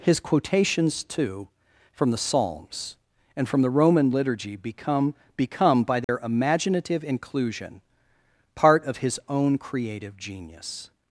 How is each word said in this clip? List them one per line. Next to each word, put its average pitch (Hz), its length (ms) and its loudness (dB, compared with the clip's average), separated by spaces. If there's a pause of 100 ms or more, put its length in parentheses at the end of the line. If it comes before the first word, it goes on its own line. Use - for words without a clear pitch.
His 170 180 2
quotations, 165 840 0
too, 101 440 -6 (460)
from 135 160 2
the 117 80 0
Psalms, - 800 -4 (380)
and 135 120 -2
from 139 140 2
the 127 80 2
Roman 147 400 4
Liturgy, 123 460 -4
become 139 580 -4 (240)
become, 135 460 2
by 123 160 0
their 120 200 -2
imaginative 156 840 -2
inclusion, 123 760 -6 (760)
part 156 300 8
of 131 120 -4
his 127 220 -2 (100)
own 139 300 2
creative 107 580 -8
genius. 92 760 -14 (180)